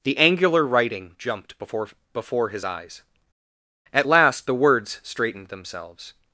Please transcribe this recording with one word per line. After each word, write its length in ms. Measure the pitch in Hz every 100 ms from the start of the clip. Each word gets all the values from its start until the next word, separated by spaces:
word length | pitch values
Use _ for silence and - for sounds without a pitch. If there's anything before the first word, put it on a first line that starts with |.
The 140 | 135 135
angular 480 | 156 180 180 165
writing 500 | 143 123 120 101 90 _
jumped 400 | 123 104 - -
before 300 | 104 110 104 _ _
before 380 | 117 - 123 110
his 160 | 104
eyes. 380 | 95 85 87 - _ _ _ _ _ _ _ _ _
At 160 | 135
last, 420 | 143 165 151 -
the 100 | -
words 440 | 127 143 123 104 -
straightened 440 | - - 117 98 95
themselves. 680 | 98 90 90 85 87 - _ _